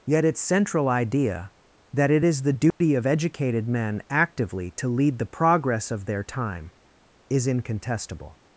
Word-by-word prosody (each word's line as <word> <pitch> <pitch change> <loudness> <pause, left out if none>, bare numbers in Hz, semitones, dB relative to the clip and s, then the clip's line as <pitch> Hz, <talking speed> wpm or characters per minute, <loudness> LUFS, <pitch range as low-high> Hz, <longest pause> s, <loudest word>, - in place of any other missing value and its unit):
Yet 155 +3 +3
its 160 - +1
central 180 -7 +2
idea, 120 -6 -1 0.4
that 140 +1 +3
it 155 +2 +4
is 165 -6 +3
the 145 +1 +2
duty 155 +2 +3
of 125 -1 0
educated 135 -6 0
men 110 -4 -2
actively 130 - 0
to 130 - -5
lead 130 +2 +1
the 115 - -3
progress 140 -5 +2
of 105 -5 -6
their 100 -2 -4
time, 95 - -7 0.6
is 135 -1 +1
incontestable. 115 -3 -5
130 Hz, 155 wpm, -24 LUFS, 110-150 Hz, 0.6 s, it